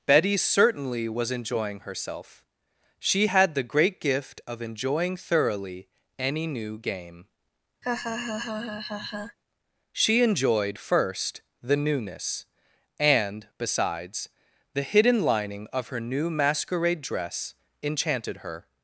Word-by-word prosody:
Betty 165 Hz, +8 st, +6 dB
certainly 140 Hz, -, +4 dB
was 120 Hz, +2 st, -2 dB
enjoying 110 Hz, -4 st, -3 dB
herself. 95 Hz, -2 st, -8 dB, 0.6 s
She 205 Hz, +2 st, +4 dB
had 190 Hz, -4 st, +5 dB
the 135 Hz, -, +1 dB
great 155 Hz, -, +2 dB
gift 135 Hz, -2 st, -1 dB
of 120 Hz, -1 st, -8 dB
enjoying 135 Hz, +11 st, -2 dB
thoroughly 100 Hz, -, -1 dB, 0.3 s
any 140 Hz, +5 st, -1 dB
new 110 Hz, -8 st, -6 dB
game. 90 Hz, -5 st, -7 dB, 2.7 s
She 225 Hz, +3 st, +5 dB
enjoyed, 115 Hz, -, +2 dB
first, -, -, 0 dB, 0.2 s
the 140 Hz, +4 st, +2 dB
newness; 145 Hz, -10 st, -2 dB, 0.5 s
and, 110 Hz, -8 st, +3 dB
besides, 90 Hz, +5 st, -2 dB, 0.5 s
the 140 Hz, -, 0 dB
hidden 215 Hz, -, +5 dB
lining 105 Hz, -1 st, -1 dB
of 130 Hz, -2 st, -3 dB
her 120 Hz, -4 st, -4 dB
new 135 Hz, +8 st, -2 dB
masquerade 165 Hz, +3 st, +1 dB
dress 85 Hz, -, -4 dB, 0.3 s
enchanted 145 Hz, -5 st, -1 dB
her. -, -, -10 dB
130 Hz, 105 wpm, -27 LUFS, 110-160 Hz, 2.7 s, Betty